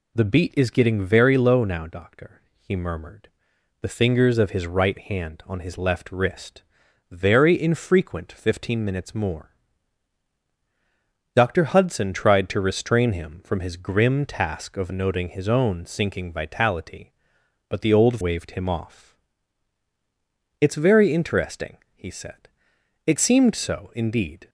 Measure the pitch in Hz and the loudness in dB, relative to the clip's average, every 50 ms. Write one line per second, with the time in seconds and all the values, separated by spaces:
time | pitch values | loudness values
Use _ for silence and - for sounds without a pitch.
0 | _ _ _ 113 113 98 98 151 175 - - 147 131 117 - 131 120 113 113 104 | _ _ _ 0 0 2 2 2 2 2 0 -2 -2 0 2 2 2 2 2 0
1 | 95 90 107 113 120 135 139 139 123 123 127 127 117 98 87 82 80 82 - - | 0 2 4 4 6 6 4 4 4 4 2 2 0 -2 -4 -6 -6 -10 -14 -16
2 | - - _ - - - - _ _ _ _ _ _ _ 101 92 87 87 85 82 | -18 -18 _ -20 -20 -20 -20 _ _ _ _ _ _ _ -6 -4 -4 -6 -6 -8
3 | 78 76 - 104 _ _ _ _ _ _ _ _ _ _ _ _ - - - - | -10 -16 -20 -20 _ _ _ _ _ _ _ _ _ _ _ _ -10 -10 -2 0
4 | 120 123 123 123 127 123 120 113 107 95 - 98 87 85 87 92 92 101 95 - | 0 2 2 2 2 2 4 2 0 0 0 -6 -6 -2 0 0 0 0 0 -4
5 | - - 104 92 85 80 80 - - - 95 90 87 92 87 - 90 92 87 - | -8 -8 -6 -6 -6 -8 -12 -16 -12 -10 -10 -8 -8 -10 -10 -4 -2 -2 -2 -2
6 | - - 92 92 95 90 - - - - _ - _ _ _ _ _ _ _ _ | -6 -12 -4 -2 -2 -2 -2 -6 -20 -20 _ -20 _ _ _ _ _ _ _ _
7 | _ _ 92 87 92 98 107 127 147 165 180 - 151 165 165 - - - 185 190 | _ _ -10 -2 2 4 4 6 6 4 4 2 2 -2 -2 -2 0 2 2 2
8 | - - - 82 85 - - - - 113 107 - - - 120 113 110 98 92 92 | 2 0 -8 -10 -10 -12 -20 -4 -2 -2 -2 -2 -4 -4 -4 -2 -2 -4 -4 -6
9 | - - - 110 107 98 85 78 - _ _ _ _ _ _ _ _ _ _ _ | -8 -8 -6 -4 -4 -4 -4 -6 -12 _ _ _ _ _ _ _ _ _ _ _
10 | _ _ _ _ _ _ _ _ _ _ _ _ _ _ _ _ _ _ _ _ | _ _ _ _ _ _ _ _ _ _ _ _ _ _ _ _ _ _ _ _
11 | _ _ _ _ _ _ _ 123 120 - - 180 165 - - 190 190 170 - - | _ _ _ _ _ _ _ 4 4 4 4 0 0 4 4 4 2 2 -2 -4
12 | 104 95 90 - - 110 101 98 95 - - 107 95 95 - - - - 117 120 | -4 -4 -4 2 4 4 4 4 2 0 -4 -2 -2 -2 -2 -4 -2 0 2 2
13 | 123 120 98 87 80 78 76 85 _ - 110 95 87 92 85 87 - - 90 104 | 2 2 0 -4 -8 -10 -14 -20 _ -6 -6 -4 -4 -8 -10 -8 -10 -2 0 2
14 | 113 127 135 143 147 - - - 98 95 98 - - - - 98 95 87 92 92 | 2 2 2 0 -4 -6 -4 -4 -4 -4 -4 -10 -12 -12 -8 -8 -6 -6 -4 -2
15 | 95 95 90 92 90 85 - 95 92 104 117 131 131 110 92 87 76 - - - | -2 -2 -2 -2 -6 -6 -8 -8 -2 0 0 0 0 0 -2 -4 -10 -12 -4 -4
16 | 107 98 - 95 90 87 82 82 78 - - - 113 113 92 82 - - - - | -4 -2 -4 -6 -10 -8 -8 -8 -10 -10 -2 -2 0 0 0 -4 -8 -12 -20 -20
17 | - _ _ _ _ _ _ _ _ _ _ _ _ _ - - - 110 107 107 | -20 _ _ _ _ _ _ _ _ _ _ _ _ _ -10 -4 2 4 4 6
18 | 113 123 120 113 113 87 85 85 - - - 92 92 92 87 82 - - - _ | 6 4 2 0 -4 -4 -4 -6 -8 -10 -10 -6 -4 -4 -4 -4 -6 -14 -20 _
19 | _ _ _ _ _ _ _ _ _ _ _ _ _ _ _ _ _ _ _ _ | _ _ _ _ _ _ _ _ _ _ _ _ _ _ _ _ _ _ _ _
20 | _ _ _ _ _ _ _ _ _ _ _ _ 151 147 - 151 151 185 214 220 | _ _ _ _ _ _ _ _ _ _ _ _ 0 0 0 0 2 4 6 6
21 | 208 156 139 170 160 - - 92 76 - - - - - - _ _ _ _ _ | 4 4 2 -2 -2 0 -2 -2 -2 -2 -8 -12 -12 -12 -12 _ _ _ _ _
22 | - 95 - - - - - _ _ _ _ _ _ _ _ _ _ _ _ _ | -14 -14 -14 -12 -16 -16 -18 _ _ _ _ _ _ _ _ _ _ _ _ _
23 | _ - 156 - - - 240 269 262 233 - - - - 82 - 101 - _ 117 | _ -2 0 0 2 2 4 4 4 4 2 0 -6 -6 -6 -8 -8 -12 _ -4
24 | 113 113 107 120 95 76 76 - - _ | -4 -2 0 -2 -2 -4 -8 -16 -20 _